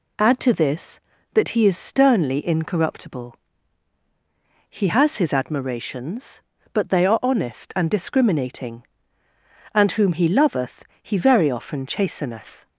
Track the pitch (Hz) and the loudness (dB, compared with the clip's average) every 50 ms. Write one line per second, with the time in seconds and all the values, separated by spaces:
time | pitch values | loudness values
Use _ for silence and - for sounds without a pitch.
0 | _ _ _ - 214 226 254 - - 262 202 - 160 139 147 170 - - - - | _ _ _ 0 2 2 2 2 2 0 2 2 0 0 0 -4 -8 -16 -18 -20
1 | _ _ _ _ _ _ _ 214 - - - 233 220 202 175 - - - - 262 | _ _ _ _ _ _ _ 0 0 0 0 2 2 2 2 0 -10 -4 2 4
2 | 269 277 247 196 156 131 135 143 - - 160 160 156 - - 160 160 156 - - | 4 6 6 4 2 0 -2 -2 0 0 -2 -2 -2 -2 0 0 0 -2 -2 -10
3 | - - - - 120 123 - _ _ _ _ _ _ _ _ _ _ _ _ _ | -16 -10 -10 -10 -10 -12 -16 _ _ _ _ _ _ _ _ _ _ _ _ _
4 | _ _ _ _ _ _ _ _ _ _ _ _ _ _ _ - 208 175 165 226 | _ _ _ _ _ _ _ _ _ _ _ _ _ _ _ -2 -2 2 4 4
5 | 294 - - - 180 156 - 135 131 - 156 143 127 131 123 120 - - - 127 | 2 2 2 0 0 0 0 0 0 -2 -6 -4 -4 -4 -6 -6 -8 -8 -10 -8
6 | 123 147 202 247 - - - - _ _ _ _ _ _ _ 220 185 - 202 175 | -8 -6 -8 -8 -10 -14 -16 -18 _ _ _ _ _ _ _ -2 0 2 2 2
7 | 175 190 214 - - 247 262 220 139 120 - - - _ - 190 165 160 214 190 | 4 2 2 2 0 0 0 0 -2 -4 -6 -12 -16 _ -2 -2 0 0 0 -2
8 | - - - 269 254 220 170 151 127 127 - - 131 117 117 117 _ _ _ _ | -4 -2 0 2 2 2 2 0 -2 -4 -6 -8 -8 -8 -8 -12 _ _ _ _
9 | _ _ _ _ _ _ _ _ _ _ _ _ - - _ 214 202 190 - - | _ _ _ _ _ _ _ _ _ _ _ _ -20 -2 _ 2 2 2 2 2
10 | 208 190 160 151 175 156 180 254 302 294 - 127 127 - - - - _ _ _ | 2 2 2 2 0 2 4 2 2 2 0 -2 -4 -4 -10 -20 -20 _ _ _
11 | _ - 214 185 180 269 262 214 165 143 127 117 - - - 139 135 131 - - | _ -4 -4 2 4 4 4 4 2 2 0 -2 -6 -6 -6 -6 -6 -6 -4 -2
12 | 196 180 - - 151 123 117 110 - - - - _ _ _ | -2 -4 -2 -6 -6 -6 -6 -10 -14 -18 -20 -20 _ _ _